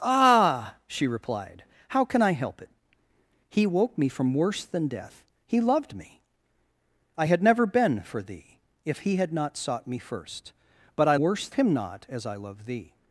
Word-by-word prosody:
"Ah!" 240 - +5
she 145 - -1
replied, 105 -7 -7 0.3
"how 265 0 +2
can 250 0 +1
I 205 -3 +5
help 130 -5 -6
it? - - -18 0.8
He 210 0 +2
woke 205 +5 0
me 140 -3 +2
from 130 0 -1
worse 175 +9 0
than 170 -4 -3
death; 120 -5 -11 0.2
he 235 0 +1
loved 280 +5 +1
me. - - -18 1.0
I 160 -1 +1
had 175 +2 +3
never 230 +2 +6
been 220 - +2
for 115 - -8
thee, 95 -4 -18 0.3
if 150 - -4
he 195 -2 -1
had 185 -3 -1
not 150 -2 -3
sought 120 +1 -5
me 125 0 -5
first. - - -12 0.4
But 150 0 +4
I 145 - +6
worse 175 +8 0
him 255 - +3
not 135 - -5
as 125 -3 -8
I 105 -1 -7
love 100 +1 -14
thee. 120 -5 -9
155 Hz, 185 wpm, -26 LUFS, -, 1.0 s, never